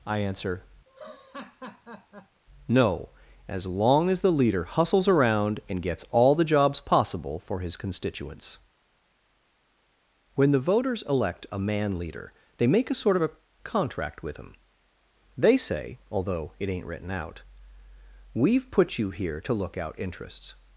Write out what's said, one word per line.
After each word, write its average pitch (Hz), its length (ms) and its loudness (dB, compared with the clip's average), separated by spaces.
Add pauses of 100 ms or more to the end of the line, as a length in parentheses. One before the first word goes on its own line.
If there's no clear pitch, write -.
I 107 140 -2
answer: 98 440 -4 (2000)
"No; 117 420 2 (380)
as 95 180 -6
long 117 420 4
as 185 120 0
the 190 100 2
leader 113 360 2
hustles 180 420 2
around 110 600 2
and 92 140 -4
gets 85 300 -4
all 127 240 6
the 170 80 2
jobs 143 360 2
possible 85 600 -2
for - 180 -6
his 90 180 -6
constituents." - 840 -8 (1800)
When 139 160 6
the 139 80 4
voters 220 500 0
elect 120 420 0
a 101 80 -4
man 104 380 -2
leader, 80 380 -10 (240)
they 120 80 4
make 220 240 2
a 262 100 -2
sort 190 160 2
of 180 80 2
a 160 80 -2 (320)
contract 117 640 -4
with 73 140 -8
him. 50 180 -18 (800)
They 214 200 6
say, 76 420 -4 (120)
although 90 480 -2
it 98 100 -2
ain't 90 180 -4
written 85 260 -8
out: 82 320 -8 (880)
"We've 220 340 2
put - 300 2
you 101 120 -2
here 85 320 -6
to 131 100 -4
look 98 240 -4
out 80 200 -6
Interests. - 600 -10 (200)